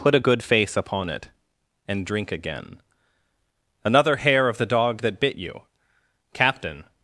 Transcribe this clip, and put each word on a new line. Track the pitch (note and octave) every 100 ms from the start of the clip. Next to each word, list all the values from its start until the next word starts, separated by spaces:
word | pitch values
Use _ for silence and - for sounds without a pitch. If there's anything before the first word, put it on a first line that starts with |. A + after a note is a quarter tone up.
Put | C#3+
a | C#3
good | C3 A#2+
face | - A2+ G2+ -
upon | - G2 F2
it, | D2 - _ _ _ _ _ -
and | G2+ F2+
drink | G#2 G2+
again. | F2+ E2 D2+ - - _ _ _ _ _ _ _ _ _ _
Another | G#2+ C3 D3+ C#3
hair | C#3+ C3+ B2+
of | G#2+
the | A2
dog | A#2+ A#2+ A2
that | A#2 F#2+
bit | C#3 -
you, | F2 - _ _ _ _ _ _ _
captain! | - C3 - F2 D2+ - _